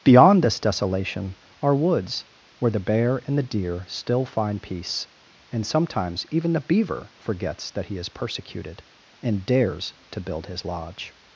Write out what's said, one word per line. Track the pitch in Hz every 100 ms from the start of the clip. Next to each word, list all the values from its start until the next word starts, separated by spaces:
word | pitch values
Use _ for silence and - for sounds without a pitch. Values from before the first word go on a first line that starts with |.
Beyond | - 123 160 202
this | 127 -
desolation | 107 - 98 95 95 95 95 95 - -
are | 143
woods | 139 170 147 90 - - - - -
where | 120
the | 104
bear | 95 110 120 131 -
and | 143
the |
deer | 127 107 90 87 92
still | - - 123
find | 131 - 107 104
peace, | - 90 - - - _ _ - _
and | 120 104
sometimes | 156 165 113 90 87 -
even | 160 170
the | 160
beaver | - 190 202 62 - _
forgets | - 90 90 76 -
that | - -
he | 98
is | 85
persecuted | - 117 - - - 85 85 - _ - -
and | 120 101 95
dares | 127 104 82 - - -
to | -
build | 90 80 85
his | 90 95
lodge. | 87 82 95 - - -